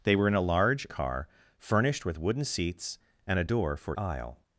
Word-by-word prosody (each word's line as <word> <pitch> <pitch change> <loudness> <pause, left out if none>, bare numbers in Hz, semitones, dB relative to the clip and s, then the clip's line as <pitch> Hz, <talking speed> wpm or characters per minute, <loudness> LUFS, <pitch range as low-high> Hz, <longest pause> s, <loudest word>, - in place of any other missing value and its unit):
They 100 -2 +6
were 100 +1 +4
in 105 - +4
a 100 - +4
large, 95 +10 +3
car 65 +2 -4 0.3
furnished 130 +7 +2
with 85 -3 -4
wooden 110 - 0
seats 85 -9 -3 0.3
and 95 - +2
a 90 - +3
door 90 -6 0
for - - -7
aisle. 65 -2 -6
95 Hz, 195 wpm, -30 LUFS, 85-110 Hz, 0.3 s, They